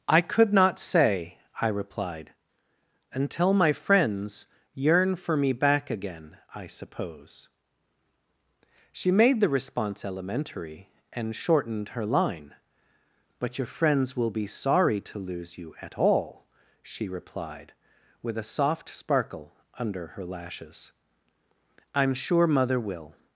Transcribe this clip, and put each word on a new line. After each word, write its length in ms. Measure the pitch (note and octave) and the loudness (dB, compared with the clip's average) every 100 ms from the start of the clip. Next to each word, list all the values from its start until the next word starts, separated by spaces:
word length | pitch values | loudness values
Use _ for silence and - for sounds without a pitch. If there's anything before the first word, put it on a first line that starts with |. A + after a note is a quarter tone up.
| - | 6
"I 140 | D#3 | 4
could 300 | F3 - A3+ | 4 4 6
not 280 | G3+ F#3 - | 6 4 2
say," 580 | - F3 B2+ G2 E2+ - _ - | 0 4 4 2 -4 -12 _ -2
I 60 | A#2 | 0
replied. 680 | G2+ F#2+ - F#2 E2 D#2 _ _ _ _ _ _ _ _ | 0 -4 -6 -6 -6 -12 _ _ _ _ _ _ _ _
"Until 400 | C3+ C#3+ - F3+ | -6 -4 0 2
my 180 | G3 E3 | 4 4
friends 760 | C#3+ - G3 C3 G2+ G#2 - - _ _ | 2 2 4 4 0 -6 -8 -16 _ _
yearn 420 | C3+ C#3+ F3 F#3+ | 0 4 4 2
for 220 | F3+ - D3+ | -2 -2 0
me 160 | C#3 | 2
back 360 | B2+ C#3+ C#3+ - | 2 2 2 0
again, 480 | G#2+ F#2+ E2 D#2 E2+ _ | -4 -4 -8 -14 -20 _
I 120 | G#2 F2+ | -12 -10
suppose." 840 | - - - F#2 D#2 D2 - - _ _ _ _ _ _ _ _ _ _ _ _ _ _ | -10 -10 -6 -8 -8 -16 -20 -20 _ _ _ _ _ _ _ _ _ _ _ _ _ _
She 200 | - F#3 | -2 2
made 280 | F#3+ A#3+ A#3+ | 6 6 6
the 100 | F#3+ | 2
response 540 | C3+ - - G#2+ G2+ | 2 0 -2 -2 -4
elementary, 880 | G2+ F#2+ F#2 A#2 D#3 G2+ E2 D#2+ F#2+ _ _ | -6 -6 -4 -4 -4 -6 -8 -10 -18 _ _
and 220 | - A2 | -6 -6
shortened 540 | G#2+ - D#3 A#2 G#2+ G#2 | -4 2 2 2 -6 -6
her 160 | A#2+ | -4
line. 500 | G#2+ C#3 F3 E2+ D2 - _ _ _ _ _ _ _ _ | 0 0 0 -4 -12 -20 _ _ _ _ _ _ _ _
"But 180 | A#2+ C3 | -6 -4
your 100 | B2 | -6
friends 480 | - D#3+ C#3+ B2+ | 0 2 2 0
will 160 | B2+ A#2 | 0 -2
be 160 | G#2+ G#2 | -2 -6
sorry 540 | - C3+ D#3+ E3+ G#2 | -4 0 2 2 0
to 180 | - G#2 | -4 -8
lose 380 | F#2 F2 E2+ - | -6 -6 -8 -12
you 180 | E2 - | -14 -12
at 160 | F2 G2 | -12 0
all," 500 | F3+ D3+ D#2+ - _ _ _ _ | 2 2 -2 -14 _ _ _ _
she 260 | - - G2+ | -16 -8 -6
replied, 680 | F2+ - G2 D#2+ D2+ - _ _ _ _ _ | -6 -8 -10 -8 -12 -18 _ _ _ _ _
with 160 | A#2 A2 | -6 -6
a 60 | |
soft 460 | G#2 - C#3+ E3 - | -4 0 0 0 -8
sparkle 680 | - - C#3 A#2 E2 D2+ _ _ - | -16 0 0 2 -10 -14 _ _ -6
under 300 | A#2 F#2 E2 | -4 -4 -8
her 180 | - | -8
lashes. 680 | F2+ F2+ F2 - D#2 - - _ _ _ _ _ _ _ _ _ _ | -8 -8 -8 -12 -14 -14 -16 _ _ _ _ _ _ _ _ _ _
"I'm 200 | C#3+ C3+ | 0 2
sure 340 | B2+ - E3+ E3+ | 0 0 2 4
mother 320 | C#3+ B2 B2+ | 2 2 0
will." 360 | G#2+ F2 D#2 - _ | -2 -6 -10 -18 _